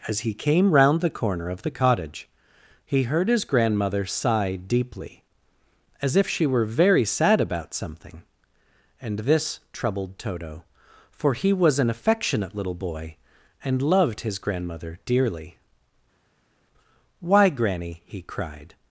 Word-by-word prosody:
As 110 0 -1
he 115 -2 -3
came 160 - +3
round 145 +2 +6
the 170 -3 +1
corner 90 -9 -3
of 90 0 -7
the - - -4
cottage 120 - 0 0.6
he 135 -1 +1
heard 160 - 0
his 240 -3 +2
grandmother 105 -5 +1
sigh 100 -2 -1
deeply, 120 +7 -4 0.8
as 140 +4 +1
if 195 -1 +4
she 170 - 0
were 125 -5 +2
very 165 - +4
sad - - +4
about - - -3
something; 80 0 -8 0.8
and 105 -2 -6
this 155 +7 +1
troubled 95 -4 -5
Toto, 85 -6 -9 0.5
for 145 -2 0
he 195 +10 0
was 170 -8 +4
an 125 -4 +3
affectionate 115 - -1
little 95 -3 -4
boy, 80 -3 -8 0.4
and 130 -1 -1
loved 155 - +2
his 105 -4 -4
grandmother 85 -4 -6
dearly. 125 -11 -1 1.6
"Why, 200 +2 +6
Granny!" 90 - -3
he 95 - -11
cried 80 -4 -10
115 Hz, 135 wpm, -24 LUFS, 90-145 Hz, 1.6 s, round